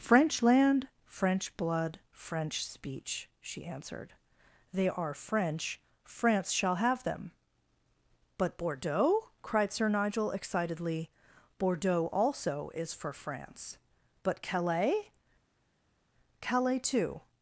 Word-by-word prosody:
"French 255 +4 +7
land, 270 +2 +7 0.2
French 190 0 0
blood, 165 -2 -1
French 160 -2 -4
speech," 135 -2 -7
she - - -9
answered. - - -10 0.6
"They 190 0 +2
are 170 -5 -3
French, 165 -2 -2 0.2
France 220 -5 +2
shall 185 -2 +3
have 250 +6 +2
them." - - -5 1.1
"But 185 -2 0
Bordeaux?" 170 - +1
cried 210 -2 +1
Sir 220 -1 +2
Nigel 205 +1 +1
excitedly. 170 -4 -3 0.5
"Bordeaux 180 -2 +2
also 205 - 0
is 165 0 -5
for - - -6
France." - - -10 0.5
"But - - -1
Calais?" 180 - 0 1.3
"Calais 255 +1 +2
too." 250 -1 0
190 Hz, 105 wpm, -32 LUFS, 165-240 Hz, 1.3 s, French